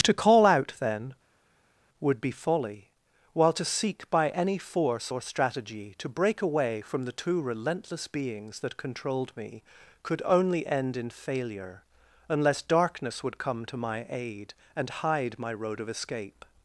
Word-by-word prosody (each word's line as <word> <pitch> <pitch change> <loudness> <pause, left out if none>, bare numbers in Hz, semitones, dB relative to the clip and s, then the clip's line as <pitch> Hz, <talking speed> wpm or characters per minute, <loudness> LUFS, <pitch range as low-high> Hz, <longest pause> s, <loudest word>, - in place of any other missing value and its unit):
To 215 - +8
call 220 0 +10
out, 170 -8 +5
then, 110 +4 -3 0.9
would 140 -3 +1
be 135 - -1
folly, 110 -10 -2 0.5
while 165 0 +6
to 175 +2 -2
seek 200 +5 -1
by 160 -3 +5
any 185 +4 0
force 140 - -1
or 125 -1 -4
strategy 110 -7 -3
to 155 - -6
break 200 - +1
away 145 - +1
from 130 +5 -4
the 125 - -6
two 175 0 -1
relentless 155 - -4
beings 110 -8 -6
that - - -5
controlled 130 -1 -4
me 110 0 -11 0.4
could 165 - -2
only 180 -2 +4
end 130 -3 -1
in 120 -1 -5
failure, 110 - -6 0.5
unless 145 -2 +3
darkness 165 -8 +2
would 130 - -5
come 120 -4 -3
to 130 - -9
my 115 -1 -4
aid 110 -5 -8 0.2
and 140 -5 -2
hide 135 -7 -1
my 115 -1 -5
road 110 0 -6
of 110 0 -6
escape. 110 -2 -7
130 Hz, 160 wpm, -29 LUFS, 115-160 Hz, 0.9 s, call